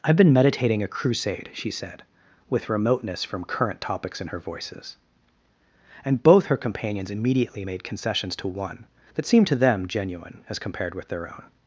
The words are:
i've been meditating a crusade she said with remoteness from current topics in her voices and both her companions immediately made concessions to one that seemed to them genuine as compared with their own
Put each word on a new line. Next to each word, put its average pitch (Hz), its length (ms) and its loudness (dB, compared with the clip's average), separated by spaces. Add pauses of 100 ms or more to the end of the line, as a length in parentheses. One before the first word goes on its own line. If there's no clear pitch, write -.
i've 160 120 4
been 170 180 8
meditating 127 480 4
a 98 60 -2
crusade - 640 -4
she - 160 -8
said - 340 -12 (460)
with - 200 -2
remoteness 107 540 0
from 90 200 -8
current 98 360 -2
topics - 400 -8
in 92 100 -8
her 90 100 -8
voices - 580 -12 (1040)
and 135 200 0
both 180 240 8
her 143 100 0
companions 104 540 -6
immediately 113 540 -2
made 92 200 -8
concessions 101 540 -6
to - 120 -6
one 98 380 -8 (300)
that 156 100 -4
seemed 233 220 6
to 143 80 2
them 113 320 4
genuine 92 600 -8
as 104 120 -8
compared 90 340 -6
with 87 140 -10
their 85 180 -6
own - 160 -16 (240)